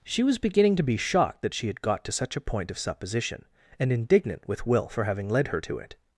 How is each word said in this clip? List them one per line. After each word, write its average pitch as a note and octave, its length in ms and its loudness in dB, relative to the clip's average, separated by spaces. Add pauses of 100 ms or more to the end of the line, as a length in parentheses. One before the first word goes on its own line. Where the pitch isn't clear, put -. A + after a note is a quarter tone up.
She - 200 0
was C4 160 2
beginning G3+ 380 4
to F3 60 2
be B2 140 2
shocked - 460 0
that G#2+ 100 -2
she - 140 -4
had G2 160 -6
got G#2 220 0
to - 60 -6
such - 240 -4
a C#3+ 60 -4
point G2 300 -4
of - 80 -8
supposition, - 680 -6 (320)
and C3 140 0
indignant A#2+ 560 2
with - 180 -4
Will A#2 220 2
for - 160 -4
having G2+ 260 -4
led C3 200 0
her E2 120 -4
to C2 200 -6
it. - 180 -16 (200)